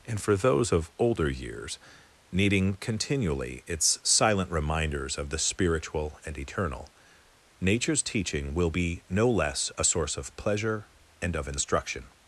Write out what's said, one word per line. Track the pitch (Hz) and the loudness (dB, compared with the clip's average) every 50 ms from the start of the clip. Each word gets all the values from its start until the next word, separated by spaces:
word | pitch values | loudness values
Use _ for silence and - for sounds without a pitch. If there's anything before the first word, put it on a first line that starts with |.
| - | -6
And | - 113 101 | -6 -6 -2
for | - - 104 | 2 2 2
those | 98 - 131 135 139 123 - | 4 4 4 4 4 4 4
of | - 85 80 - - | 2 2 2 -2 -2
older | - 120 120 117 - 80 71 | 0 2 2 2 2 0 0
years, | 67 64 64 57 55 58 60 - - - - - - - - - - _ _ _ | 0 -4 -8 -10 -10 -10 -10 -10 -12 -12 -14 -20 -20 -20 -20 -20 -20 _ _ _
needing | 90 90 101 101 101 95 95 98 104 | 0 2 2 4 4 4 2 0 0
continually | - - - 110 104 - - 147 139 117 82 71 65 62 62 64 65 - | -2 -4 -6 -4 -4 -2 -2 0 0 0 0 0 -2 -4 -6 -8 -12 -8
its | - 85 80 - - - - - | -8 -4 0 2 2 2 2 2
silent | - - - 131 110 104 95 90 - | 2 4 4 6 4 4 2 2 0
reminders | 87 80 73 76 80 80 78 76 71 71 67 69 - | 0 0 2 2 0 0 0 0 -2 -4 -4 -6 -6
of | - 73 71 | -6 -6 -6
the | - | -4
spiritual | - - - - - 98 85 82 78 - - - 80 76 76 - - - | -2 -2 -2 0 2 2 2 2 0 -2 -4 -4 -4 -4 -4 -8 -10 -12
and | 80 73 | -10 -10
eternal, | - 71 - - - 95 78 65 58 - - _ - - - - - - _ _ _ _ _ _ _ | -8 -10 -8 -4 -4 -2 -2 -4 -8 -12 -16 _ -20 -20 -20 -20 -20 -20 _ _ _ _ _ _ _
nature's | 90 92 104 120 - - 156 135 - | 2 2 2 2 2 0 0 0 0
teaching | - - 110 87 - - 73 71 71 71 | 0 -2 -2 -2 0 -2 -4 -4 -2 0
will | 85 87 82 | 2 2 2
be | 80 92 87 85 85 - - - | 2 0 0 0 -2 -6 -6 -2
no | 92 101 113 127 | 0 2 4 4
less | 120 92 76 73 71 - - - - - | 4 2 2 0 -2 -4 -6 -4 -2 0
a | - | 0
source | - - 90 76 - - | 2 2 2 0 -2 -4
of | - 76 - - | -8 -10 -12 -14
pleasure | - - 107 104 104 107 110 110 107 104 - _ _ - _ - _ | -4 -2 0 0 0 0 -2 -4 -4 -8 -14 _ _ -20 _ -12 _
and | - 90 82 | -4 -2 -2
of | 80 73 | -2 -4
instruction. | - 69 69 - - - 80 - - - 64 62 - - _ _ | -4 -4 -6 -2 0 0 -2 0 -4 -10 -10 -12 -16 -20 _ _